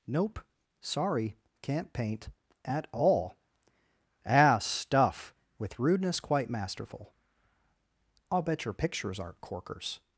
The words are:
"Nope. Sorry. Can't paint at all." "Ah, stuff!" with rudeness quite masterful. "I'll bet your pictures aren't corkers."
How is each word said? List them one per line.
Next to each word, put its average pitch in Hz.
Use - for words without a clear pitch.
"Nope. 175
Sorry. 139
Can't 156
paint 110
at 143
all." 117
"Ah, 135
stuff!" -
with -
rudeness 180
quite 139
masterful. -
"I'll 180
bet -
your 104
pictures 98
aren't 85
corkers." -